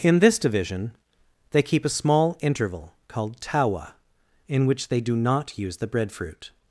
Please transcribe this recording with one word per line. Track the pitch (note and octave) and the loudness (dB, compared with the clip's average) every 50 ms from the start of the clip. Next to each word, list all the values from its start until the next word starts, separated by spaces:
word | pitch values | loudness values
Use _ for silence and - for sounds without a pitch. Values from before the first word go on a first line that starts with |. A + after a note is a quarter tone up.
| - | 6
In | E3+ E3+ | 6 6
this | F3 F#3+ A3+ A3 - | 8 6 6 6 4
division | - C#3 G#2 G2+ F2 - F#2+ F#2 G2+ A#2 - _ _ _ _ _ _ _ _ _ _ _ | -2 0 0 0 -2 -2 -4 -6 -6 -8 -10 _ _ _ _ _ _ _ _ _ _ _
they | - D3 | 0 0
keep | C#3 - - D3 - | 2 4 0 0 0
a | D3 | -2
small | - - - D3+ D3+ D#3 D#3+ E3 E3+ - | -4 0 2 2 4 4 2 0 -2 -2
interval | - D3 C#3 - A2+ F#2+ F2+ E2+ D#2+ D#2+ _ _ _ | -2 -2 0 0 -2 -4 -4 -10 -12 -16 _ _ _
called | _ - A#2 A2 A2 A#2 _ | _ -6 -6 -6 -6 -8 _
Tawa | - - - D3+ C3+ A2 G2 E2 - - - _ _ _ _ _ _ _ _ _ _ | -10 -4 0 0 2 0 0 -4 -8 -14 -20 _ _ _ _ _ _ _ _ _ _
in | - C#3+ C3+ C3+ | -2 0 0 2
which | C3 C#3 C3+ - | 2 0 -2 -2
they | - B2+ B2 | -4 -4 -2
do | A2+ A#2+ A#2 | 0 0 -2
not | A#2 A#2 B2 C3 C#3+ D3 - - - | 0 2 2 0 0 -2 -6 -8 -8
use | G2+ F#2 F2+ | -8 -8 -6
the | - A#2 | -8 -8
breadfruit. | G#2 - A#2 A2 G2+ - - F2+ E2 - _ - - _ _ _ _ | -4 -2 -2 -2 -4 -6 -12 -12 -12 -12 _ -20 -20 _ _ _ _